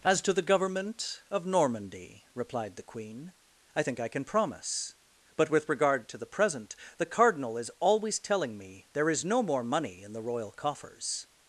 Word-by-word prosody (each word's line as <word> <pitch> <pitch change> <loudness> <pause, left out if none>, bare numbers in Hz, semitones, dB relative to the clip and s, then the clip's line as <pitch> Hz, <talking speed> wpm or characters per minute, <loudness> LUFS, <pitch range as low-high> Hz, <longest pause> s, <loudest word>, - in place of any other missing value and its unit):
"As 190 -1 +6
to 195 - +4
the 195 - +2
government 190 +3 +1
of 200 -2 -2
Normandy," 110 - 0
replied - - -5
the - - -15
queen, 115 +11 -12 0.4
"I 150 - +3
think 135 -5 -3
I 115 - -2
can 140 +2 -4
promise; 215 +8 -1 0.4
but 155 -2 +4
with 155 0 +3
regard 140 -6 +3
to - - -11
the - - -11
present, 200 - +1 0.2
the 170 - -1
cardinal 155 - +4
is 120 - -5
always 215 +3 +4
telling 165 - -1
me 95 -1 -17
there 150 +3 +3
is 155 0 +1
no 240 +7 +3
more 140 - 0
money 120 - -2
in 105 +2 -15
the 115 - -7
royal 115 -3 -4
coffers." 145 0 -4
150 Hz, 185 wpm, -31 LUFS, 115-190 Hz, 0.4 s, As